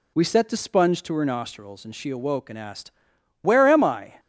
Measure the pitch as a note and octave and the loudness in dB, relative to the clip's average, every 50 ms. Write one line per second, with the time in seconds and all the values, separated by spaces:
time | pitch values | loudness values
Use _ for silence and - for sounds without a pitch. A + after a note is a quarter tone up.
0 | _ _ _ D#3 E3+ - - A3+ A3+ A3+ A#3 G#3+ - - - F#3+ F3 F3 F3 - | _ _ _ -2 -2 2 2 0 0 0 -6 -8 -8 0 2 2 4 4 2 -2
1 | _ - E3 D3+ D3+ C#3 B2 A#2+ A#2 - - - G#2 G2+ G2+ G2 - A2 A2 - | _ -6 -4 -4 -2 -2 -4 -6 -8 -10 -14 -18 -18 -18 -18 -16 -16 -16 -16 -12
2 | - C#3+ C3 B2 B2 C#3+ C#3+ C3 _ - A2 A2 G#2+ G#2 G2+ - - - _ _ | -10 -10 -8 -6 -6 -6 -6 -6 _ -12 -14 -14 -12 -14 -14 -16 -20 -20 _ _
3 | _ _ _ _ _ _ _ _ - F3 A3+ C4 C4+ C4+ D#4 D#4 A#3 D3+ A#2+ G#2 | _ _ _ _ _ _ _ _ 0 2 4 6 6 6 6 4 4 2 0 -4
4 | G2 G2+ _ _ _ | -12 -18 _ _ _